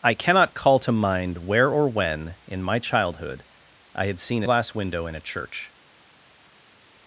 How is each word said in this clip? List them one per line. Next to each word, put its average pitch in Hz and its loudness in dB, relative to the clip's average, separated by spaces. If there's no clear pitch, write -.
I 117 4
cannot 180 2
call 135 4
to 127 -2
mind 92 0
where 107 2
or 147 2
when, 85 -2
in 95 -6
my 101 -2
childhood, 87 -2
I 98 -2
had 95 -4
seen 117 -2
a 101 -2
glass 120 0
window 87 -4
in 80 -8
a 78 -10
church. - -10